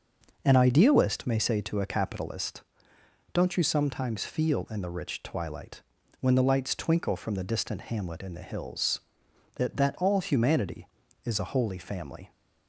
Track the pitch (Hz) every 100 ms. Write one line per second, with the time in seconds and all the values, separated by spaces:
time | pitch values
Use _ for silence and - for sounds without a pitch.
0 | _ _ _ _ 147 131 127 127 240 269
1 | 90 - - 113 - 107 - 104 98 107
2 | 98 90 82 90 - - _ _ _ _
3 | _ _ _ - 180 - 165 147 143 -
4 | 127 110 - - 160 113 - 110 90 87
5 | 76 - - 90 82 73 - - _ _
6 | _ _ 131 127 131 135 131 - - 165
7 | 120 92 - 98 92 110 - 98 - 113
8 | 90 82 95 85 90 104 69 - - -
9 | _ _ _ _ _ - 127 - - -
10 | 185 202 - 127 120 156 92 - - _
11 | _ _ - 107 95 131 113 90 - 95
12 | 73 - - _ _ _